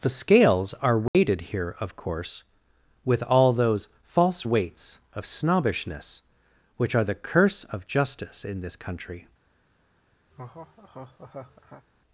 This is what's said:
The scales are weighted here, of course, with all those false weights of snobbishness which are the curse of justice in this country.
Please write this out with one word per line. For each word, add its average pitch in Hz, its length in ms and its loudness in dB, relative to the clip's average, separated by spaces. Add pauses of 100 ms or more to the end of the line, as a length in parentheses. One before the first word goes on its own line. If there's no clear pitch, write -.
The 135 80 0
scales 123 720 4
are 123 160 2
weighted 110 440 2 (100)
here, 90 280 -4
of 95 160 -8
course, - 480 -8 (600)
with 123 160 2
all 127 320 6
those 113 340 2 (160)
false 175 440 0
weights 110 540 -2 (160)
of 107 120 -8
snobbishness 135 960 -2 (540)
which 120 180 -2
are 113 80 2
the 98 140 -2
curse - 480 2
of 95 240 -10
justice - 560 -4
in 98 160 -8
this 90 160 -10
country. 87 520 -12 (2750)